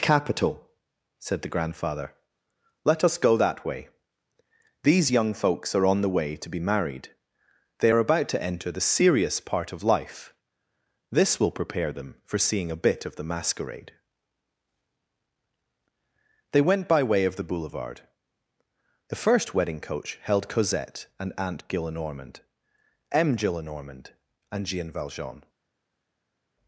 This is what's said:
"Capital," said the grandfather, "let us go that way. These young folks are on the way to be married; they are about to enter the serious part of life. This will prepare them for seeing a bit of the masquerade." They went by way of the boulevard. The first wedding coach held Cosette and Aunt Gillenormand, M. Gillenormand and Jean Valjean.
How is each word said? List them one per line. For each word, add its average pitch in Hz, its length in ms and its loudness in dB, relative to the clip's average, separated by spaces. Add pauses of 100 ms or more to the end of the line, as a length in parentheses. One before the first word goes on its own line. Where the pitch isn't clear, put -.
"Capital," - 640 2 (520)
said - 240 -4
the 82 80 -8
grandfather, 80 640 -4 (680)
"let 160 200 2
us 170 160 2
go 113 180 6
that 98 260 2
way. 65 260 -6 (920)
These 151 300 4
young 110 240 2
folks - 400 0
are 95 100 4
on 98 160 4
the 101 80 2
way 78 280 0
to - 120 -12
be 85 100 -4
married; 85 500 -2 (720)
they 113 120 6
are 117 80 6
about 143 320 2
to - 140 -2
enter 90 280 -4
the 87 160 -2
serious 143 520 4
part - 320 -4
of 95 180 -2
life. - 460 -2 (720)
This 165 300 2
will 95 100 4
prepare 85 420 -4
them 69 340 -12
for 104 120 -4
seeing 95 320 0
a 82 120 -6
bit 98 260 0
of - 80 -10
the 78 80 -8
masquerade." 80 680 -6 (2500)
They 143 100 6
went 185 260 2
by 156 140 4
way 101 240 4
of 92 100 0
the 87 120 -6
boulevard. 71 540 -6 (1080)
The - 140 -8
first 226 340 2
wedding 80 260 0
coach - 400 -8
held 101 260 0
Cosette 95 600 -4 (100)
and 95 220 -6
Aunt 90 300 -6
Gillenormand, 80 720 -6 (680)
M. 156 240 2
Gillenormand 78 760 -6 (400)
and 101 160 -4
Jean 87 240 -6
Valjean. 71 520 -8 (1200)